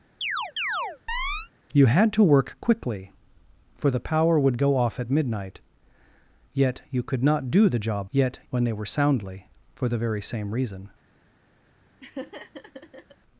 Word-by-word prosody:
You 140 -2 +7
had 205 - +4
to 215 - +6
work 145 -8 +4
quickly, 120 - -2 0.7
for 140 - +2
the 125 - -2
power 160 0 +2
would 135 -3 +2
go 140 -1 +3
off 120 -2 0
at 120 -1 -5
midnight, 115 -10 -2 0.9
yet 130 -2 +1
you 125 -2 -1
could 130 0 -4
not 145 -3 +2
do 205 - +6
the 120 - -1
job 100 -3 -4
yet, 130 -2 +1
when 125 -1 0
they 115 - 0
were 105 0 -6
soundly, 105 -8 -1 0.3
for 125 - -2
the 120 0 -2
very 110 -2 -2
same 105 -1 -5
reason." 105 -5 -5
125 Hz, 135 wpm, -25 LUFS, 110-145 Hz, 0.9 s, You